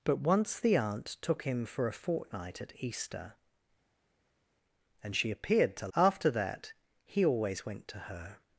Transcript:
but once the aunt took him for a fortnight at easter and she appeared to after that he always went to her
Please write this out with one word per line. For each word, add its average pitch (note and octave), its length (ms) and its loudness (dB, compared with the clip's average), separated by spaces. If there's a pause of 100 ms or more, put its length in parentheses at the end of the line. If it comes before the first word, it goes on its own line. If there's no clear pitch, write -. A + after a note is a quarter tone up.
but C3+ 160 2
once F#3 400 2
the A3 180 6
aunt G#2+ 440 -2
took - 220 0
him B2 220 0
for A#2+ 220 0
a A2+ 60 -2
fortnight F#2 680 -4
at - 200 -12
easter G#2 520 -8 (1700)
and G2+ 120 -6
she - 140 0
appeared D3 460 2
to G2+ 220 -8
after F3 340 4
that G#2 420 -4 (300)
he G3+ 220 2
always A2 400 0
went G#2+ 240 -10
to G#2 100 -12
her F#2 400 -12 (200)